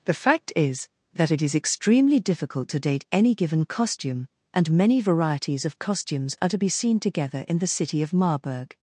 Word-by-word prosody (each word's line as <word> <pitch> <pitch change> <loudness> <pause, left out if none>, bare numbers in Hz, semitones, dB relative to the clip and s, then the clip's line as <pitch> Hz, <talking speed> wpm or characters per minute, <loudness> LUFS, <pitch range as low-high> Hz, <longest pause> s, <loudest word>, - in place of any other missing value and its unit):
The 175 - +1
fact 280 - +1
is 135 -5 0 0.3
that 165 -2 +1
it 155 -1 0
is 145 0 0
extremely 255 - +4
difficult 150 - -4
to 150 - -2
date 140 -1 -2
any 230 +5 +4
given 160 -5 0
costume, 135 - -3 0.2
and 175 -3 +1
many 205 +10 +5
varieties 155 - 0
of 155 -2 -5
costumes 145 -9 -4
are 185 - +2
to 210 - -1
be 195 -1 0
seen 225 +5 +1
together 150 -9 -4
in 170 0 -1
the 185 - -2
city 160 -3 -1
of 155 - -4
Marburg. 145 -8 -2
165 Hz, 190 wpm, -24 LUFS, 145-195 Hz, 0.3 s, many